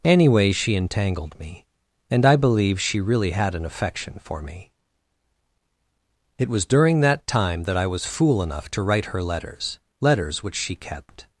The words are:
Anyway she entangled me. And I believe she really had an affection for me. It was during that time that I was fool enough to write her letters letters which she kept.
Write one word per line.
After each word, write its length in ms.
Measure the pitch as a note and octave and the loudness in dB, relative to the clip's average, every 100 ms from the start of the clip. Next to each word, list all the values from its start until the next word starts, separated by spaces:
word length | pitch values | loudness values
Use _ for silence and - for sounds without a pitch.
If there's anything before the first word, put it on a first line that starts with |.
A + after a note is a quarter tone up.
Anyway 480 | E3 F3+ D#3 A2+ G2 | 4 6 6 6 4
she 240 | G2 - | 2 -2
entangled 640 | G2+ F2+ - G2+ F2 D#2 - | -2 -2 -2 -2 -4 -8 -12
me. 260 | E2 F2+ _ _ _ _ _ | -16 -16 _ _ _ _ _
And 160 | B2 | 4
I 100 | C3 | 4
believe 460 | D3 C3+ G#2+ G2+ F#2+ | 4 4 4 2 0
she 180 | - G#2+ | -2 -2
really 320 | G2 A#2+ F#2+ | -2 -2 -2
had 240 | F2+ G2 | -2 -2
an 100 | F2 | -4
affection 540 | D#2+ - G2 - - - | -8 -6 -6 -6 -12 -14
for 200 | - D#2+ | -12 -10
me. 300 | D2+ F2 - _ _ _ _ _ _ _ _ _ _ _ _ _ _ _ _ - | -10 -14 -20 _ _ _ _ _ _ _ _ _ _ _ _ _ _ _ _ -6
It 120 | B2+ | -2
was 160 | A2 | -2
during 360 | - C3+ D#3+ D#3+ | 2 4 4 4
that 260 | C#3+ D3 - | 2 0 -2
time 360 | A#2+ F#2 E2+ | -2 0 -2
that 140 | F2 F#2 | -2 -2
I 100 | F#2 | -2
was 180 | F2+ | -4
fool 360 | - - D#3+ A2 | -8 0 2 2
enough 280 | E2+ D2 - | 0 -6 -8
to 100 | - | -4
write 240 | G2 G#2 | 0 -2
her 160 | - F#2+ | -2 -6
letters 560 | F2 E2 - - - - _ _ | -4 -6 -8 -10 -10 -10 _ _
letters 400 | C#3 C3 D#2 - | 2 2 -2 -6
which 140 | G2 | -8
she 200 | - - | -8 -8
kept. 520 | F2+ - D2+ - - - _ | -10 -10 -14 -14 -20 -20 _